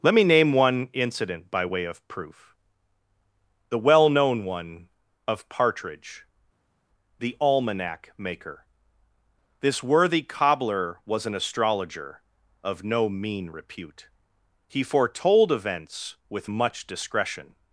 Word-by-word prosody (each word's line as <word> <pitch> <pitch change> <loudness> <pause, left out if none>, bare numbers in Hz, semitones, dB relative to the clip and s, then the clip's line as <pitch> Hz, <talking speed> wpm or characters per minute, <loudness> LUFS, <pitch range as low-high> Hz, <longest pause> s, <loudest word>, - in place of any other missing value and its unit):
Let - - +6
me 220 - +9
name 160 -5 +7
one 130 -1 +3
incident 95 -9 -4
by 90 -1 -1
way 90 0 -3
of 85 -1 -11
proof - - -14 1.1
the 120 - -2
well 155 +5 +7
known 135 -8 +2
one 85 -2 -9 0.4
of - - -4
Partridge, - - -3 0.9
the 120 0 -5
almanac 110 - -1
maker. - - -10 0.9
This 140 -1 0
worthy 160 +4 +4
cobbler 120 - 0
was 110 +1 -4
an 105 - -5
astrologer 105 -7 -3 0.4
of 100 0 -7
no 115 0 0
mean 100 -3 -7
repute. 80 - -16 0.6
He 135 -1 -2
foretold 175 - +4
events 95 -7 -5
with 105 - -9
much 120 +3 -3
discretion. - - -5
115 Hz, 115 wpm, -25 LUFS, 95-140 Hz, 1.1 s, me